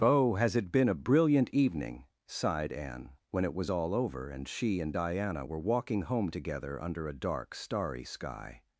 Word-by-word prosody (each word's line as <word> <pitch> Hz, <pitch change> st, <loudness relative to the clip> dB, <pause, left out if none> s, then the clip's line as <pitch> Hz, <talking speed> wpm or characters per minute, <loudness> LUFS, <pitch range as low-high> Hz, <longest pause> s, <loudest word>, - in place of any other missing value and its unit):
"Oh, 135 Hz, -4 st, +7 dB
has 115 Hz, +4 st, +2 dB
it 100 Hz, -7 st, +1 dB
been 130 Hz, -2 st, +6 dB
a -, -, +2 dB
brilliant 145 Hz, -1 st, +5 dB
evening?" 75 Hz, -, +1 dB, 0.2 s
sighed 75 Hz, -1 st, -1 dB
Anne, 65 Hz, -3 st, -8 dB, 0.2 s
when 95 Hz, -1 st, +1 dB
it 90 Hz, -, -2 dB
was 95 Hz, +2 st, -2 dB
all 85 Hz, 0 st, 0 dB
over 80 Hz, -, -2 dB
and 70 Hz, -1 st, -9 dB
she 105 Hz, -7 st, 0 dB
and 75 Hz, -2 st, -3 dB
Diana 85 Hz, -2 st, -2 dB
were 80 Hz, +4 st, -6 dB
walking 110 Hz, +3 st, 0 dB
home 115 Hz, -6 st, 0 dB
together 70 Hz, -2 st, -6 dB
under 85 Hz, -2 st, -4 dB
a 75 Hz, -, -6 dB
dark, 65 Hz, -, -4 dB
starry 60 Hz, 0 st, -4 dB
sky. -, -, -10 dB
90 Hz, 185 wpm, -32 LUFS, 75-120 Hz, 0.2 s, Oh